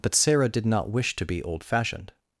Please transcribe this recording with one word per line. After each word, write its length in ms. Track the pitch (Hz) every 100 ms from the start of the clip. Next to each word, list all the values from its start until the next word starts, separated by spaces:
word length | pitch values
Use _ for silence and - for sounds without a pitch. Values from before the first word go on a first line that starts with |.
But 120 | -
Sarah 340 | - - 151 127
did 160 | 117
not 240 | 110 110 104
wish 260 | 117 120 -
to 100 | 85
be 160 | 87
old 200 | - 80
fashioned. 480 | - 117 117 - 95 _ _ _